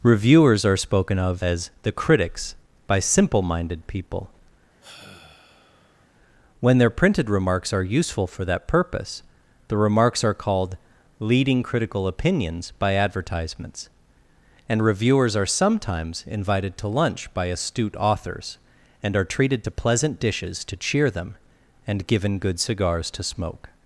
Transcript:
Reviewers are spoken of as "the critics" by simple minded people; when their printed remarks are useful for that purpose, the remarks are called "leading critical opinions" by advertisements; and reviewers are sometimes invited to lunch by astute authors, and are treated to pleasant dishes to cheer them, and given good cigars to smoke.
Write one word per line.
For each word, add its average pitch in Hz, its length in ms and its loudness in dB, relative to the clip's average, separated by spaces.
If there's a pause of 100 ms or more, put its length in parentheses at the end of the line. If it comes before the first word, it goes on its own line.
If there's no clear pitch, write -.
Reviewers 120 600 6
are 98 120 4
spoken 95 420 0
of 92 260 -2
as 87 280 -2 (120)
"the 110 80 -2
critics" - 640 0 (320)
by 98 120 2
simple - 420 2
minded 82 440 -4
people; 90 460 -8 (2250)
when 127 200 4
their 120 120 6
printed 175 400 2
remarks 92 420 0
are 95 120 0
useful 107 420 -2
for - 180 -10
that 87 220 -4
purpose, - 560 -2 (460)
the 110 80 -2
remarks 107 480 2
are 104 100 2
called 92 420 -2 (440)
"leading 127 420 2
critical 110 460 -4
opinions" 90 720 -2
by 98 140 2
advertisements; 95 960 -4 (760)
and 110 160 0
reviewers 113 520 4
are 101 100 2
sometimes 92 800 -2
invited 98 520 -2
to 107 100 -6
lunch 127 440 -2
by 90 140 -2
astute 92 500 -4
authors, - 640 -2 (440)
and 104 120 -2
are 98 100 2
treated 135 420 0
to - 80 -6
pleasant 120 480 0
dishes 87 440 -4
to - 120 -10
cheer 143 340 0
them, 95 240 -8 (540)
and 101 180 -4
given 101 320 0
good 92 220 -2
cigars 87 500 -2
to - 140 -10
smoke. - 480 -8 (140)